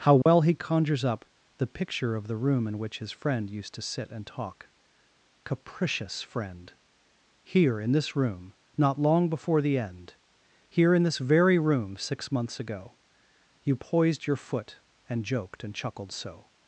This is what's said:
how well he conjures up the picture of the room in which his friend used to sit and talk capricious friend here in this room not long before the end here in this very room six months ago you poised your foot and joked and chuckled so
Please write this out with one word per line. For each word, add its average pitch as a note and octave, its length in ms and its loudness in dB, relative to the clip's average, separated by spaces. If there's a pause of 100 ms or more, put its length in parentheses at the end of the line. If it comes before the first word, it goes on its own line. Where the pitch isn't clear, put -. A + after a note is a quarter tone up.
how D3 100 10
well E3 260 6
he D#3+ 140 4
conjures D3+ 500 -2
up A2+ 200 -2 (340)
the - 180 -6
picture B2 380 -4
of G#2 100 -8
the A2 120 -6
room B2 300 0
in G#2 120 -6
which A2 180 -8
his G#2+ 140 -10
friend A#2+ 400 -4
used G2+ 240 -10
to - 80 -10
sit - 260 -8
and A2 160 -12
talk - 420 -12 (760)
capricious - 800 -6
friend F2+ 500 -10 (680)
here C#3 360 2
in A2 120 0
this D3 240 0
room F#2+ 380 -2 (240)
not C#3 220 2
long D#3+ 300 4
before D#3 320 0
the C#3+ 160 0
end F2+ 380 -8 (520)
here E3+ 280 4
in F3 80 4
this E3+ 160 0
very E3+ 400 6
room B2 400 0
six - 320 -8
months A#2+ 280 -4
ago A2 340 -10 (720)
you C#3 120 2
poised E3 520 0
your C#3+ 120 0
foot - 400 -8 (320)
and A#2 160 -4
joked G#2+ 400 -6
and G#2 100 -12
chuckled G2+ 380 -10
so F2+ 340 -14 (220)